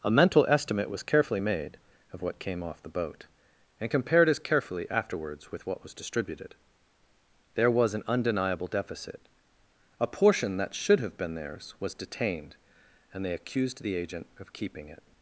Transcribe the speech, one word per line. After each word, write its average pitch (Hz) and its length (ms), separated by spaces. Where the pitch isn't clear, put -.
A 104 60
mental 147 400
estimate 117 400
was 101 140
carefully 143 380
made 90 360
of 90 80
what 87 180
came 90 240
off 82 180
the 71 80
boat, 85 360
and 113 100
compared 160 380
as 156 100
carefully 95 540
afterwards 78 580
with - 160
what 92 160
was - 120
distributed. - 600
There 120 140
was 113 260
an 110 100
undeniable 98 640
deficit. - 600
A 120 60
portion 127 520
that - 180
should 202 240
have 101 180
been 82 160
theirs 76 460
was 95 160
detained, 82 600
and 95 140
they 87 80
accused 127 480
the 101 140
agent 87 320
of - 160
keeping 76 340
it. 78 140